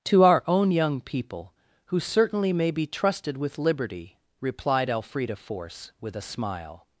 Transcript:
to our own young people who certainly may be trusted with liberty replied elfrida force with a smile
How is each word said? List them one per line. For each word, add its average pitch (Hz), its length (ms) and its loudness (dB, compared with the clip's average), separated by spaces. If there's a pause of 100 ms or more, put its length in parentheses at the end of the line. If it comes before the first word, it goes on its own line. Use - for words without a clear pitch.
to 185 180 6
our 180 240 8
own 190 240 2
young 156 280 0
people 98 540 -8 (320)
who 180 140 -2
certainly 208 540 0
may 165 180 2
be 156 160 -2
trusted 170 500 -2
with 143 220 -6
liberty 127 580 -2 (220)
replied 131 500 0
elfrida 113 460 -4
force - 560 -12 (100)
with 107 140 -8
a 104 60 -6
smile 87 680 -8 (120)